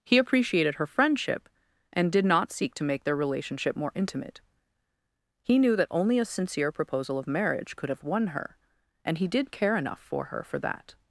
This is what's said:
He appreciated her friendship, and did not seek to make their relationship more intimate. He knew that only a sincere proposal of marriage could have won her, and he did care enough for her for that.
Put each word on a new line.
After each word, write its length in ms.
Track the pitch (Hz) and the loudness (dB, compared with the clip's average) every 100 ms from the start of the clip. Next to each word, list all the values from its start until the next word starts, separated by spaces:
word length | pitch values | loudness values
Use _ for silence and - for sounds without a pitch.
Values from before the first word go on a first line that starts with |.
He 140 | - 247 | 4 4
appreciated 580 | 254 254 240 180 151 | 6 2 4 2 0
her 120 | 143 151 | 0 -4
friendship, 600 | - 294 285 - - _ _ _ _ _ | 2 2 2 -2 -4 _ _ _ _ _
and 180 | 180 175 | 0 2
did 140 | 190 | 4
not 260 | 190 170 202 | 4 4 2
seek 220 | - - | -4 -6
to 80 | - | -2
make 200 | 147 139 | -2 -2
their 120 | - | -2
relationship 600 | 147 143 135 - 139 143 | 0 0 -2 -6 -4 -4
more 160 | - 147 | -2 -6
intimate. 460 | - 190 135 - - _ _ _ _ _ _ _ _ _ _ | -4 -4 -4 -10 -16 _ _ _ _ _ _ _ _ _ _
He 160 | - 262 | 2 4
knew 160 | 254 | 4
that 120 | 214 160 | 4 2
only 280 | 170 202 247 | 2 2 2
a 60 | |
sincere 460 | 226 - 185 - 143 | 0 -4 -4 -2 -2
proposal 460 | - 151 135 131 135 | -2 -4 -4 -2 -4
of 100 | 135 | -2
marriage 480 | 147 202 123 - | -2 -2 -2 -6
could 140 | - 135 | -10 -6
have 140 | 135 | -6
won 240 | 143 202 214 | -4 -2 -2
her, 300 | 143 - _ _ _ _ _ | -4 -8 _ _ _ _ _
and 140 | - 160 | -4 -2
he 100 | 185 | 0
did 240 | 247 277 | 0 -2
care 240 | - 202 | -2 0
enough 240 | 220 135 - | 0 -2 -8
for 260 | - 143 | -8 -6
her 180 | 139 - | -6 -8
for 160 | - - | -6 -4
that. 360 | - 50 - - _ | -4 -6 -12 -20 _